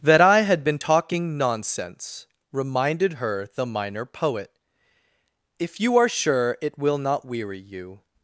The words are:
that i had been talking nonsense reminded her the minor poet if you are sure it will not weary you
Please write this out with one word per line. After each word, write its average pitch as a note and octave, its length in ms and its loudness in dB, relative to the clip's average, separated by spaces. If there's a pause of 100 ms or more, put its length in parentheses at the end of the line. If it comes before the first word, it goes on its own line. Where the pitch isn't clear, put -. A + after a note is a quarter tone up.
that D#3 180 6
i G3 200 8
had G3 220 0
been D3 160 0
talking E3+ 580 0
nonsense A2 880 -6 (260)
reminded C#3 640 -2
her G#2+ 400 -4
the C3 120 -2
minor G#2+ 400 -6
poet A#2+ 440 -4 (1080)
if E3+ 220 -8
you A#3+ 180 4
are A#3+ 100 6
sure B2 540 0
it D3+ 160 -6
will C#3+ 200 0
not C#3 280 -2
weary G#2+ 340 -8
you F#2+ 400 -14 (240)